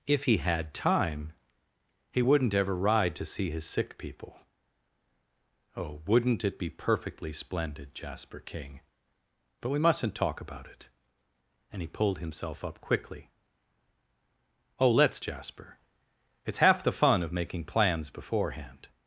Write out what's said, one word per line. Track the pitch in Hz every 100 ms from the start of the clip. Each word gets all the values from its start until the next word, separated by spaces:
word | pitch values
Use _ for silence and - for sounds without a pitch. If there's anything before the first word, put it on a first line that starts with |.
| -
If | 143
he | - 101
had | 82 82 76
time, | - 165 180 87 76 78 - _ _ _ _ _ _ _
he | 127
wouldn't | 123 143 123
ever | 98 95
ride | 90 98 110 92 80
to |
see | - - 92
his | 80
sick | - - 113 -
people. | 76 69 - - _ _ _ _ _ _ _ _ _ _ _ _ _
Oh, | - 80 76
wouldn't | 82 117 120 110
it | 101 -
be | 87
perfectly | - - 110 95 - 82
splendid, | 78 - 90 80 71 71
Jasper | - 71 71 - 71
King! | - 82 71 69 _ _ _ _ _ _ _ _
But | 127
we | 147
mustn't | 165 151 113
talk | - 85 -
about | - 65 62
it," | - - _ _ _ _ _ _ _ _
and | 98
he | 80
pulled | - 107 92
himself | 82 - 82 80
up | 82 -
quickly. | - 120 - 90 - _ _ _ _ _ _ _ _ _ _ _ _ _ _ _
"Oh, | 131
let's | 120 147 -
Jasper, | - 73 - - - - _ _ _ _ _ _ -
"it's | -
half | 175 185
the | -
fun | - 147 101
of | 82
making | 87 85 87
plans | 76 117 101 82 78
beforehand. | - - 110 87 71 69 69 - _